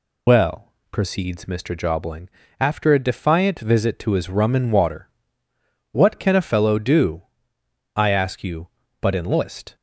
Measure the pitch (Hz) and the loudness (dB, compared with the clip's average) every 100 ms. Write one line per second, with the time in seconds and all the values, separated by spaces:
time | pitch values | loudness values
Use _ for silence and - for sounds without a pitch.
0 | _ _ - 120 85 - _ _ _ - | _ _ 4 4 4 -4 _ _ _ -6
1 | 98 - 90 87 - 87 - 87 87 80 | -4 -4 -6 -8 -8 -8 -6 -4 -2 -2
2 | - 80 87 _ _ _ 139 - 156 143 | -4 -10 -16 _ _ _ -4 0 2 2
3 | 127 - 151 170 196 180 110 113 110 - | 2 -2 0 2 0 -2 0 2 2 -4
4 | 113 95 85 95 110 127 123 104 82 - | -2 -2 0 0 0 0 2 2 2 -4
5 | - _ _ _ _ _ _ _ _ 117 | -18 _ _ _ _ _ _ _ _ 2
6 | 202 - 196 190 - 110 107 107 107 151 | 2 2 0 0 0 0 2 0 2 2
7 | 98 85 _ _ _ _ _ _ _ - | 2 -4 _ _ _ _ _ _ _ -2
8 | 107 98 95 - 92 82 85 _ _ _ | 0 0 -2 -6 -8 -8 -12 _ _ _
9 | 98 90 85 156 - - - _ | -2 -2 -2 -2 -2 -10 -20 _